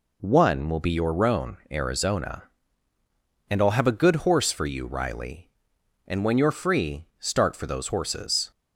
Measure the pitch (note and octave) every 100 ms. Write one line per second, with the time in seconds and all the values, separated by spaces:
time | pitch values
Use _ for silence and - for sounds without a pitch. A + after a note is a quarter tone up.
0 | _ _ G2 C#3+ C#3+ C#2 D2+ D#2+ E2+ E2
1 | E2 E2 A2+ G#2 B1 - _ D2+ C2 C2
2 | F#2 G2+ C2 - - _ _ _ _ _
3 | _ _ _ _ _ G2+ G2+ A2 A#2+ G#2+
4 | E3+ D#3+ F3+ E3 - - D2+ C2+ B1 C2
5 | B1+ A#1 B1 E2+ - _ _ _ _ _
6 | _ F#2+ G#2+ A#2+ D3 - F3+ F3 D#2 C#2+
7 | - _ - - F#2+ - D2 C2+ - G2
8 | D#2 - - - - _ _